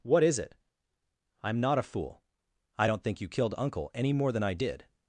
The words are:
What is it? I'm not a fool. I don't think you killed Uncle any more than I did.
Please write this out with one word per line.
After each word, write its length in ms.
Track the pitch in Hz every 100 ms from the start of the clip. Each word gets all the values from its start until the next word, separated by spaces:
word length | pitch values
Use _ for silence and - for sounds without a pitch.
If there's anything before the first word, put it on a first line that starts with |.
What 200 | 117 160
is 160 | 160 131
it? 160 | - - _ _ _ _ _ _ _ _
I'm 160 | 104 117
not 180 | 127 139
a 60 |
fool. 380 | - 107 71 - _ _ _ _ _ -
I 100 | 107
don't 180 | 110
think 160 | 113 95
you 80 | 92
killed 260 | - 113 -
Uncle 320 | 139 110 73
any 200 | 120 135
more 180 | 139 139
than 120 | 113
I 100 | 101
did. 320 | 90 123 67 - _